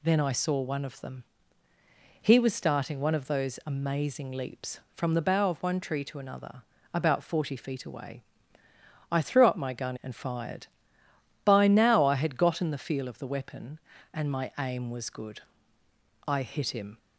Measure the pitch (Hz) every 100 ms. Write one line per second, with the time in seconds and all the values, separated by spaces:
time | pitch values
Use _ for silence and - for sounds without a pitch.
0 | 156 160 139 127 - 139 127 139 139 -
1 | 131 131 - _ _ _ _ _ _ _
2 | _ _ - 247 233 - 165 147 131 139
3 | 147 156 131 143 135 - - 139 139 143
4 | 147 - 135 131 127 - - - _ -
5 | 170 165 160 196 202 165 180 180 - 147
6 | 135 143 135 131 - 131 _ _ _ 170
7 | 160 143 - 160 143 131 - 131 143 123
8 | 98 123 _ _ _ _ _ _ - -
9 | _ 170 - 262 233 180 131 123 127 127
10 | 143 - 135 123 113 104 - _ _ _
11 | _ _ _ _ - 202 202 202 226 214
12 | 139 135 151 127 170 156 165 143 - 143
13 | 127 117 127 135 - - 127 156 _ -
14 | - 156 147 139 131 - 135 127 123 120
15 | 117 - 110 107 - _ _ _ _ _
16 | _ _ - 143 127 - 131 117 101 110
17 | _